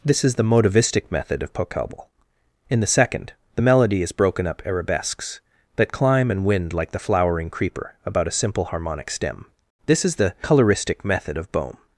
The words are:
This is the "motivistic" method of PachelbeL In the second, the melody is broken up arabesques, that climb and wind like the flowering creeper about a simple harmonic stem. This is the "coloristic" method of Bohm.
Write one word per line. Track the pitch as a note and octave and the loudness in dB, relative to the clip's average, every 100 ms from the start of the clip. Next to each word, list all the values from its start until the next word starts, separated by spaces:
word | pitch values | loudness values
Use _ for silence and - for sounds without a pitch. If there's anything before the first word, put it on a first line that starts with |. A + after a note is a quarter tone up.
This | D3 C#3+ | -2 0
is | C3+ | 0
the | A#2+ | 0
"motivistic" | A2 A#2 G#2+ G#2 - - - | 2 4 4 2 2 -2 -4
method | D#2 - C#2 | -6 -4 -6
of | D2 | -6
PachelbeL | - - - G#1+ - - _ _ _ _ _ _ | -6 -6 -6 -6 -10 -20 _ _ _ _ _ _
In | A#2 | -2
the | G2+ | 2
second, | - B2 - - _ _ | 2 2 -2 -10 _ _
the | - | 0
melody | C3 C3 A2+ G2 | 4 6 4 2
is | E2+ | -2
broken | - F#2+ - F2+ | 2 0 2 -4
up | - | -6
arabesques, | - F2+ E2+ E2+ - - - - _ _ _ | -6 -4 -2 -4 -4 -10 -12 -14 _ _ _
that | - A2 | -2 -2
climb | - C3 C3 B2 | 2 2 2 2
and | F#2+ | 0
wind | G2 G2+ E2+ | 2 0 0
like | E2 E2 | -4 -4
the | - | -6
flowering | - F#2 F2+ E2+ E2 | 0 2 2 0 -4
creeper | - F#2+ - - _ | -4 -4 -4 -12 _
about | - F#2 | -4 -2
a | E2 | -2
simple | - A2+ G2 | -2 -2 -2
harmonic | F2 E2+ E2 D2+ - | -4 -6 -6 -8 -10
stem. | - D#2 - - _ _ _ - | -6 -6 -8 -18 _ _ _ 0
This | D#3 | 2
is | F#3 | 0
the | - F#2+ - | 0 0 0
"coloristic" | - D3 A2 G2 - E2+ | 2 4 6 4 0 -6
method | G2+ F#2 - D2+ | -2 -4 -4 -8
of | F2 | -4
Bohm. | E2+ C2 - _ | -4 -4 -12 _